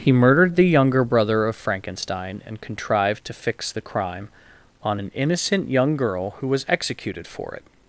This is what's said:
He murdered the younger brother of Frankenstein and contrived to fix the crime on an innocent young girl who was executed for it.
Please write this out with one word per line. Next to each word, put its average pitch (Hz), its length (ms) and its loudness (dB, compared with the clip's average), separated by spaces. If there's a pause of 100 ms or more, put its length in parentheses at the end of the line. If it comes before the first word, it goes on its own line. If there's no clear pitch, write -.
He 143 100 4
murdered 139 440 6
the 185 100 6
younger 135 380 4
brother 110 420 2
of 113 100 -2
Frankenstein 95 920 -6
and 107 120 -12
contrived 104 680 -2
to 113 100 -10
fix - 360 -6
the 110 100 -8
crime 95 480 -6 (520)
on 104 180 -2
an 101 160 -8
innocent 170 560 -2
young 131 280 2
girl 101 420 -2
who 135 80 -6
was 135 220 0
executed - 580 -8
for - 300 -12
it. - 80 -16 (260)